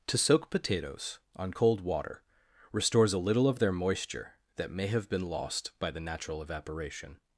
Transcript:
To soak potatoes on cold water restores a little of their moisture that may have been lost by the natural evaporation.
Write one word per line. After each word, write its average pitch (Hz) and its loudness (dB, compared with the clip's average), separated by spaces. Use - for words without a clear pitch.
To - 0
soak - 4
potatoes 80 -4
on 92 -6
cold 113 4
water 87 -4
restores 107 4
a 95 2
little 110 4
of 131 2
their 104 4
moisture 90 -2
that 82 -6
may 95 -4
have 107 -2
been 92 0
lost 76 -6
by 85 -2
the 78 -8
natural 80 -6
evaporation. 78 -8